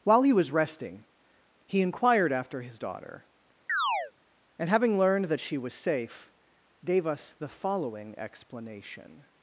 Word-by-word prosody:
While 225 +4 +7
he 275 0 +6
was 175 - +3
resting 160 +1 -2 0.6
he 195 -1 +2
inquired 185 - +3
after 130 0 -5
his 120 -2 -16
daughter, - - -11 1.3
and 165 - -3
having 225 0 +4
learned 190 0 +4
that 155 -5 -1
she 150 - -5
was 125 -3 -6
safe, 115 -2 -5 0.5
gave 180 -1 +1
us 150 -2 -6
the 150 -1 -9
following 120 - -6
explanation. 110 -2 -14
160 Hz, 135 wpm, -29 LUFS, 125-195 Hz, 1.3 s, While